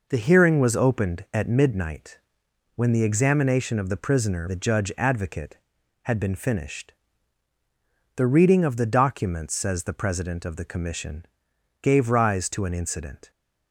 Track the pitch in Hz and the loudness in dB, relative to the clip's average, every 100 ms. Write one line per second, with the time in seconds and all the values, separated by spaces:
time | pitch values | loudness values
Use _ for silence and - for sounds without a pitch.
0 | _ 127 110 185 175 156 123 107 131 123 | _ -4 6 6 8 6 2 4 2 2
1 | 95 87 - 110 101 120 143 95 82 76 | -2 -2 -4 -4 0 2 2 0 -6 -8
2 | - - _ _ _ _ _ - 120 117 | -16 -20 _ _ _ _ _ -2 2 2
3 | 110 104 135 147 135 127 - 110 95 98 | 2 2 2 2 2 0 -2 -4 -4 -6
4 | - 135 110 87 85 92 117 110 98 - | 0 0 0 -4 -6 -4 0 0 -2 -2
5 | 131 120 95 - 73 - _ _ _ _ | -2 -2 -6 -8 -12 -16 _ _ _ _
6 | - 113 98 95 - 104 71 - - _ | -4 -2 -2 -4 -4 -4 -6 -16 -18 _
7 | _ _ _ _ _ _ _ _ _ _ | _ _ _ _ _ _ _ _ _ _
8 | _ - 127 147 180 185 160 120 113 123 | _ -2 2 6 6 6 2 0 0 2
9 | 135 - 101 85 78 - 101 90 - - | 2 0 -4 -4 -6 -6 -4 -4 -6 -6
10 | 101 90 87 85 87 80 85 92 85 82 | -4 -4 -6 -6 -8 -10 -8 -6 -6 -8
11 | 78 78 - _ _ _ _ _ 139 139 | -10 -12 -16 _ _ _ _ _ 2 2
12 | 117 120 110 98 87 - 92 87 85 85 | 2 2 2 0 -4 -4 -4 -4 -6 -8
13 | 76 - - _ _ _ _ | -12 -16 -20 _ _ _ _